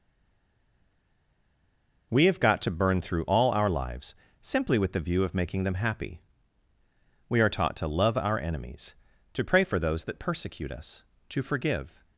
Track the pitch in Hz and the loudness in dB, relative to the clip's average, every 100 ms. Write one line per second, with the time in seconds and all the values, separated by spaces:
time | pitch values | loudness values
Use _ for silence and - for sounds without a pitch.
0 | _ _ _ _ _ _ _ _ _ _ | _ _ _ _ _ _ _ _ _ _
1 | _ _ _ _ _ _ _ _ _ _ | _ _ _ _ _ _ _ _ _ _
2 | _ 120 175 175 113 101 - 82 95 92 | _ 4 4 4 2 2 -2 2 2 2
3 | - 85 - 101 127 104 104 78 64 62 | 0 -2 2 2 2 2 0 0 -4 -8
4 | - - _ _ - 269 269 120 95 95 | -12 -16 _ _ -4 -2 2 2 2 0
5 | 82 90 92 92 87 95 95 92 113 113 | 0 0 2 0 -2 -2 -2 -2 -4 -4
6 | 50 85 _ _ _ _ _ _ _ _ | -10 -12 _ _ _ _ _ _ _ _
7 | _ _ _ 117 107 - 85 - 80 80 | _ _ _ 4 4 2 -2 -2 -2 2
8 | 110 110 87 107 80 76 60 73 - - | 2 2 -2 -2 -2 -6 -8 -12 -14 -16
9 | _ _ _ - - 185 190 90 80 82 | _ _ _ -6 2 4 4 2 2 0
10 | - - - 170 - - 71 64 - - | -4 -8 -6 -6 -8 -8 -8 -8 -12 -14
11 | _ _ _ - - 143 156 90 69 - | _ _ _ -6 -2 -2 0 -2 -6 -16
12 | _ | _